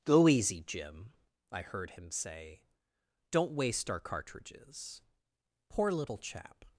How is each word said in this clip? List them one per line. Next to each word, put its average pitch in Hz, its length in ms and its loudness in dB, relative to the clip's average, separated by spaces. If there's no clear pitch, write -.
"Go 160 240 10
easy, 107 340 4
Jim," 78 520 -10
I 92 100 -6
heard 92 300 -8
him 85 200 -16
say, 80 520 -10
"don't 165 200 2
waste 135 380 -2
our 87 100 -2
cartridges. - 1000 -12
Poor 208 220 2
little 147 260 -2
chap!" - 480 -14